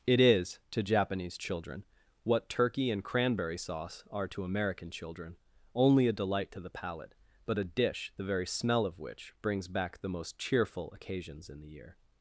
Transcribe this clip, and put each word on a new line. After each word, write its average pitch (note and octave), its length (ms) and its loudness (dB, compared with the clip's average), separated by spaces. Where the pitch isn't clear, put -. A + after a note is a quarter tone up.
It B2 120 6
is, A2+ 400 6
to A#2 100 0
Japanese F#2+ 560 2
children, E2 480 -6
what A2+ 260 2
turkey B2 400 2
and G2+ 140 0
cranberry G2+ 540 0
sauce E2+ 540 -8
are G2 180 -4
to G2 160 -6
American F#2 460 -2
children, E2 460 -10
only C3 340 6
a A2+ 40 2
delight G2 400 -2
to G2 80 -10
the F2 100 -12
palate, E2+ 460 -10
but G#2+ 120 0
a G2+ 80 0
dish F#2 520 -2
the G2 60 -6
very F#2+ 220 0
smell A#2 400 0
of F2+ 140 -6
which B1 420 -12
brings G2+ 260 -2
back F#2 340 -4
the G2 80 -4
most E2+ 280 -6
cheerful G#2+ 560 0
occasions E2 560 -10
in D2 120 -14
the D2+ 80 -16
year. C#2 280 -16